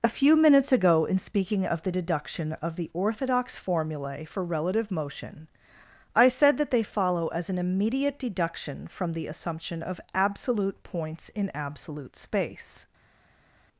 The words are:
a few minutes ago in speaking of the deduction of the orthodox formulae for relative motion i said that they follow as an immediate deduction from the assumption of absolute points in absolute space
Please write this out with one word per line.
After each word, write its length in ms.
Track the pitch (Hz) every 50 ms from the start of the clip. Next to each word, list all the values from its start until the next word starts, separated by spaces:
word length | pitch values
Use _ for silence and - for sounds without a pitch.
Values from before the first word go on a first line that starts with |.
| -
a 60 | 220
few 260 | - - 269 285 320
minutes 360 | 311 311 302 285 277 277 -
ago 340 | 269 202 180 180 165 160 165
in 140 | - 185 190
speaking 440 | - - - 202 190 - 214 190 190
of 200 | - - 160 -
the 80 | 190
deduction 600 | 170 185 170 160 170 147 - - - - 156 156 156
of 220 | - - 165 160
the 140 | 175 165 -
orthodox 680 | - 165 190 214 220 - 277 247 254 247 247 - - -
formulae 680 | - - 175 165 156 156 156 143 139 139 139 - 156
for 180 | - - 196 180
relative 460 | 170 170 156 160 180 190 220 226 -
motion 580 | 190 160 147 143 - - - - - 151 156 - _ _ _ _ - - - - - - _ _ _
i 120 | - 247
said 300 | 254 - - 302 285 285
that 140 | 247 294 285
they 100 | - 233
follow 460 | 220 - - 214 190 180 180 170 165
as 220 | - - 170 175 -
an 100 | 185 180
immediate 580 | 180 180 185 190 202 226 240 269 277 285 277
deduction 680 | - 262 240 185 - 170 160 - - - - 139 151 147
from 260 | 165 - - 185 170 160
the 140 | 165 160
assumption 560 | - 156 - - 175 160 165 - - 170 165 160
of 180 | - 175 - - _ -
absolute 680 | 185 190 202 202 - - - 240 214 196 196 - _
points 480 | _ - - 170 156 156 160 - - -
in 220 | - 208 202 185 -
absolute 640 | 151 147 143 147 - - - 147 151 135 - _
space 720 | - - - - 202 170 104 101 - - - - - - _ _ _ _ _ _ _ _ _ _ _ _ _ _ _ _ _ _